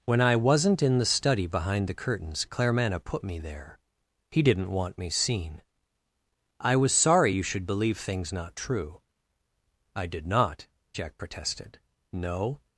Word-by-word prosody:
When 120 -1 +2
I 125 -1 +6
wasn't 150 +11 +4
in 130 -3 +4
the 120 - +2
study 120 -7 +2
behind 95 +3 -2
the 95 - -5
curtains 80 -12 -4
Claremanagh 120 -8 0
put - - -7
me 90 -4 -8
there: 75 -3 -14 0.5
he 160 - +2
didn't 100 -10 +2
want 95 -1 -4
me 90 -2 -8
seen 85 -4 -1 1.0
I 125 +1 +2
was 130 0 +4
sorry 165 - +7
you 95 0 -1
should 95 -2 -4
believe 110 +2 -1
things 95 -4 -6
not 85 -2 -8
true." - - -6 0.9
"I 90 - -5
did 85 -1 -9
not!" 105 -4 +1 0.3
Jack - - -9
protested. - - -7 0.3
"No? 95 +9 -5
100 Hz, 155 wpm, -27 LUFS, 90-125 Hz, 1.0 s, sorry